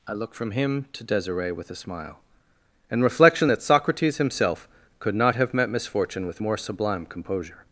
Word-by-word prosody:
I - - -6
look 110 +2 -7
from 115 -2 -6
him 140 +3 -2
to 130 - -11
Desiree 90 -4 -2
with 85 0 -10
a 90 - -11
smile, 85 -4 -11 0.7
and 120 +3 0
reflection 160 +5 +7
that - - +2
Socrates 150 +1 +3
himself 140 -6 -1 0.3
could 105 - -3
not 120 +1 +4
have 130 0 0
met 125 -1 +2
misfortune 95 -1 -3
with 90 +4 -9
more 110 0 -2
sublime 105 -5 -4
composure. 85 0 -8
110 Hz, 180 wpm, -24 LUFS, 90-135 Hz, 0.7 s, reflection